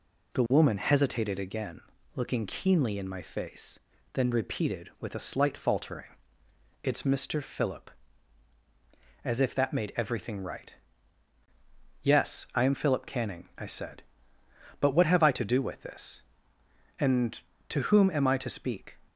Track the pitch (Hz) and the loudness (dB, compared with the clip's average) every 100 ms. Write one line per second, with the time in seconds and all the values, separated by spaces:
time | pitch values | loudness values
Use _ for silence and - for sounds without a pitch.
0 | _ _ _ - 120 143 151 101 - 143 | _ _ _ -2 4 6 6 2 2 2
1 | 139 - 104 95 98 110 98 85 - _ | 2 0 -2 -2 -4 -6 -8 -10 -20 _
2 | _ - 123 120 104 - 190 180 123 101 | _ -8 -4 -2 -4 -2 2 2 2 -2
3 | 95 95 - - 87 - - - _ _ | -6 -8 -8 -8 -8 -10 -16 -16 _ _
4 | _ - 123 120 - - 151 90 87 _ | _ -2 2 0 -2 -2 -2 -2 -8 _
5 | 110 110 - 131 143 - - 101 - 80 | -8 -6 -4 0 0 0 0 0 -4 -12
6 | - - _ _ _ _ _ _ - 123 | -12 -20 _ _ _ _ _ _ -4 -2
7 | 135 135 - 156 - - 107 80 - - | 0 0 -2 -6 -6 -4 -4 -4 -16 -20
8 | - _ _ _ _ _ _ _ _ _ | -20 _ _ _ _ _ _ _ _ _
9 | - _ 131 120 131 - 131 139 107 - | -20 _ -4 0 0 0 0 -2 -4 -4
10 | 107 113 - 101 92 - - - _ _ | -4 -4 -6 -8 -8 -10 -14 -20 _ _
11 | _ _ _ _ _ _ - - - - | _ _ _ _ _ _ -20 -20 -20 -4
12 | 135 143 - - - 127 131 135 147 131 | 2 4 2 -6 -4 0 2 2 2 0
13 | - 123 110 87 - - 104 - 82 - | -2 -4 -4 -6 -14 -12 -8 -8 -8 -12
14 | - _ _ - _ - - - 147 143 | -20 _ _ -20 _ -20 -20 0 2 4
15 | 160 175 151 - 101 127 110 - - - | 4 6 4 4 0 0 0 -6 -12 -12
16 | - - _ _ _ _ _ _ _ - | -16 -16 _ _ _ _ _ _ _ -2
17 | 139 127 120 - _ _ _ 147 123 208 | 2 2 0 -4 _ _ _ -4 4 6
18 | 190 156 135 131 117 - 135 104 - - | 6 4 2 2 -2 -4 -4 -6 -10 -20
19 | _ | _